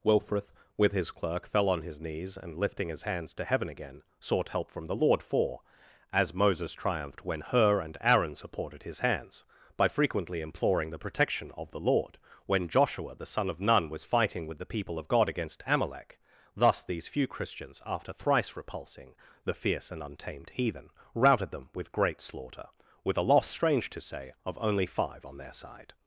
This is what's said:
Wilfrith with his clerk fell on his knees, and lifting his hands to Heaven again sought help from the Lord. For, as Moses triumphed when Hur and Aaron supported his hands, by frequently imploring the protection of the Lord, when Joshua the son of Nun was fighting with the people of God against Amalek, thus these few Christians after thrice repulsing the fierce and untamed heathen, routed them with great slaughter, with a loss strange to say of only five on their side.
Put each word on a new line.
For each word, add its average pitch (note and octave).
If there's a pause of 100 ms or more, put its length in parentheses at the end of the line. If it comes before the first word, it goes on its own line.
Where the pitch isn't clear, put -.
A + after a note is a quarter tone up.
Wilfrith G#2 (260)
with G2+
his F#2
clerk E2+
fell G2+
on E2+
his D#2
knees, E2
and E2
lifting F#2+
his D#2+
hands F2+
to F2+
Heaven B2
again C#2 (180)
sought F#2+
help F2
from E2
the F#2
Lord. B2+
For, E2+ (520)
as F#2+
Moses F2+
triumphed D#2
when D#2+
Hur G#2
and D#2+
Aaron G2+
supported D2
his -
hands, G2 (320)
by G2
frequently F#2
imploring D#2+
the D#2+
protection -
of E2
the -
Lord, G#2+ (280)
when F#2+
Joshua F#2+
the -
son G2
of E2
Nun G2
was D#2
fighting G2+
with D#2
the -
people F2+
of D#2+
God A2+
against E2
Amalek, A2+ (380)
thus A2+
these E2+
few C#3
Christians -
after F2+
thrice -
repulsing C#2 (320)
the F#2
fierce F2+
and E2
untamed D2
heathen, G2+ (240)
routed A#2
them C2+
with F2+
great F#2
slaughter, - (360)
with F#2
a F2+
loss C3
strange D#3
to -
say C2+ (140)
of F2+
only G2+
five D2
on C#2
their C2+
side. - (140)